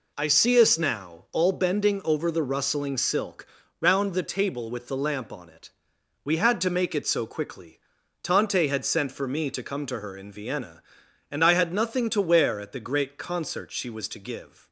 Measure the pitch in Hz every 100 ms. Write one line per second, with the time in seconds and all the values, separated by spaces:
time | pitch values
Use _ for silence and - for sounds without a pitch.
0 | _ - 151 - 240 247 226 - 151 110
1 | 90 82 _ - 175 160 180 202 208 202
2 | 165 151 165 160 131 135 - 147 143 131
3 | - 147 98 - - - _ _ 165 190
4 | 202 175 160 196 202 123 113 120 - 135
5 | 147 139 104 98 85 80 - _ _ _
6 | _ _ 143 156 220 208 185 175 180 151
7 | - 131 113 - 147 - 85 _ _ _
8 | _ _ - 185 220 190 147 139 - 160
9 | 139 - 127 147 147 - 113 143 135 120
10 | 101 95 101 104 107 143 95 82 _ -
11 | _ _ _ 147 165 175 175 185 220 262
12 | 233 214 170 170 139 104 101 123 110 143
13 | 135 - - 175 160 110 87 - 123 110
14 | 98 104 101 110 76 - _